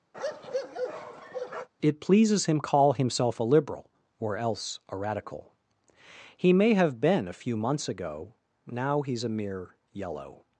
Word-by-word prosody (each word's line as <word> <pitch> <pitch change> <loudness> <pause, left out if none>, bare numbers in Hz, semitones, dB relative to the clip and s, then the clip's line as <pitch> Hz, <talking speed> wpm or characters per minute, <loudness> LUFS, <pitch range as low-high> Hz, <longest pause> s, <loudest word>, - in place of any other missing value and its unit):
It 150 -1 +2
pleases 210 +1 +5
him 155 -3 +1
call 140 0 +5
himself 120 -2 0
a - - 0
Liberal, 150 +7 +2 0.3
or 110 -3 -4
else 115 -4 -4
a 95 - -8
Radical. 105 +1 -7 0.9
He 180 0 +5
may 210 +5 +6
have 160 - +2
been - - +3
a 90 - -9
few 115 +6 -5
months 140 +6 -2
ago; 85 -9 -9 0.3
now 135 +4 -1
he's 125 -4 -5
a 120 - -2
mere 100 -4 -7 0.2
Yellow. - - -11
125 Hz, 135 wpm, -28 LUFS, 110-150 Hz, 0.9 s, may